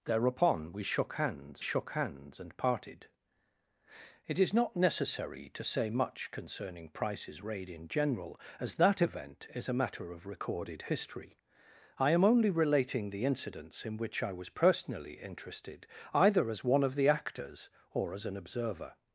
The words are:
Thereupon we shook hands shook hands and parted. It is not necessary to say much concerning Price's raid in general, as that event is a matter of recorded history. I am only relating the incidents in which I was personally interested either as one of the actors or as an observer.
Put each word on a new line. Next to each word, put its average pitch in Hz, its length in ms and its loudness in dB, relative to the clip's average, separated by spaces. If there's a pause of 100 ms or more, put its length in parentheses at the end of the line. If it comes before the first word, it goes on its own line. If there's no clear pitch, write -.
Thereupon 117 640 2
we 101 120 -6
shook - 300 -2
hands 139 500 -4
shook - 300 -2
hands 71 500 -4
and - 160 -12
parted. - 520 -2 (1200)
It 151 100 -2
is 175 160 4
not 240 220 2
necessary 82 760 0
to - 140 -10
say 113 260 0
much - 420 -2
concerning 87 580 -10
Price's 98 520 -6
raid 98 300 -8
in 82 180 -12
general, 110 500 0 (220)
as 123 140 -4
that 196 260 4
event 76 540 -2
is 120 140 -4
a 127 120 0
matter 101 320 -2
of 87 140 -12
recorded 87 560 -4
history. - 540 -6 (640)
I 135 120 4
am 175 140 6
only 220 260 6
relating 143 600 4
the 98 140 -2
incidents 104 600 -2
in 110 100 -4
which 110 260 -4
I 107 100 -2
was 90 180 -8
personally 85 680 2
interested - 680 -12 (260)
either 165 380 4
as 107 120 -4
one 139 220 6
of 135 100 0
the 139 140 4
actors - 600 -2 (220)
or 95 200 0
as 101 140 -6
an 98 100 -2
observer. 95 600 -6 (180)